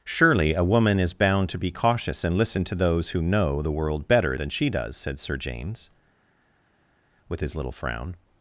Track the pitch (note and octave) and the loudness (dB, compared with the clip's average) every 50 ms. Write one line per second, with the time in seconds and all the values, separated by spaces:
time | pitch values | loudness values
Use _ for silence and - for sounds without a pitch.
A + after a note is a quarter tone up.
0 | _ - - - E3 E3 D3 G2 D#2 D#2 D#2 F2+ F2 F2+ G#2+ A#2 A2+ G#2+ G2+ F#2+ | _ -8 2 4 6 6 6 4 4 2 2 2 2 4 4 4 4 4 4 4
1 | F#2 E2+ - - G#2 F#2+ G2 G2 F#2+ F2 - F2+ F#2 F2+ F2 - - A#2 A#2+ A#2 | 2 0 2 2 2 4 4 2 0 -2 -2 -4 -4 -6 -4 0 0 0 2 0
2 | - - D2 - - E2+ F2 F#2+ A2+ - - G2 F2 - - F2 F#2 F2 E2+ E2+ | -4 -6 -4 -2 -2 0 2 2 0 0 0 -2 -2 -2 0 0 2 2 2 2
3 | E2 - - F2+ E2 E2+ G2 G#2+ F#2+ D2 C#2 D2 D2+ D#2 D2+ D#2 D#2 D#2 D#2 D2+ | 0 -2 -2 -2 0 2 2 2 2 0 0 -2 -2 -2 -2 -2 -2 -2 -2 -4
4 | D2 - A#2+ A#2+ F#2 C#2+ C2 C2 D2 D2 - - D3 C#3 F#2+ C#2 A1+ G#1+ - - | 0 2 2 2 2 0 -2 -2 -4 -6 -4 -2 -2 -2 -2 -4 -6 -6 -8 -8
5 | - - C2+ C#2 - - D#2 C2+ - C#2+ A#1+ A#1 C2 F2+ A2+ - - - _ _ | -8 -8 -8 -8 -6 -6 -6 -6 -6 -8 -8 -8 -8 -8 -10 -10 -12 -16 _ _
6 | _ _ _ _ _ _ _ _ _ _ _ _ _ _ _ _ _ _ _ _ | _ _ _ _ _ _ _ _ _ _ _ _ _ _ _ _ _ _ _ _
7 | _ _ _ _ _ _ F2+ E2 - C#2 - D#2+ C2+ B1+ A#1+ - - B1+ A#1 A1+ | _ _ _ _ _ _ -6 -4 -4 -4 -4 -6 -6 -6 -8 -6 -6 -6 -6 -6
8 | B1+ F2 F2+ - _ _ _ _ | -8 -10 -12 -12 _ _ _ _